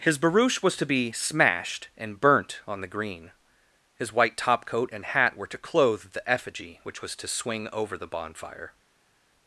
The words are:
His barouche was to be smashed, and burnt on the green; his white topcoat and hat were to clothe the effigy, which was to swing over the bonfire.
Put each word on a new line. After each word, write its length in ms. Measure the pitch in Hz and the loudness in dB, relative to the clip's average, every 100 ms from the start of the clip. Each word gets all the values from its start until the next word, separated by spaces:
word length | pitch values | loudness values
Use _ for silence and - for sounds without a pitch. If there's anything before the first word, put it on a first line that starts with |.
His 160 | 165 147 | 2 4
barouche 460 | 165 190 254 - | 4 6 4 4
was 120 | 185 - | 2 2
to 80 | |
be 280 | 151 135 117 | 0 0 0
smashed, 760 | - - 151 139 87 - - - - | -4 -4 2 2 2 -6 -10 -12 -12
and 220 | 107 101 | -12 2
burnt 400 | 143 135 92 - - | 4 4 2 -12 -8
on 140 | 98 | -8
the 120 | 92 | -6
green; 380 | 104 107 87 82 _ _ _ _ _ _ _ | -6 -6 -8 -16 _ _ _ _ _ _ _
his 180 | 113 | -2
white 240 | 107 117 - | 4 4 2
topcoat 540 | - 120 - 117 123 | 2 2 0 -4 -4
and 120 | 107 | -6
hat 320 | 92 143 123 - | -2 2 2 0
were 120 | 98 | -10
to 100 | - | -10
clothe 540 | - 170 131 107 95 | 0 4 4 2 -6
the 180 | - - | -8 -2
effigy, 500 | 123 - - 87 82 | -2 -2 -12 -14 -12
which 180 | - - | -14 -10
was 140 | 92 | -12
to 140 | - - | -10 -6
swing 400 | - 123 110 107 | -6 -4 -6 -6
over 260 | 110 107 90 | -6 -6 -6
the 120 | 90 | -8
bonfire. 640 | 82 80 80 95 - 87 _ _ _ _ _ _ _ | -8 -8 -12 -14 -12 -16 _ _ _ _ _ _ _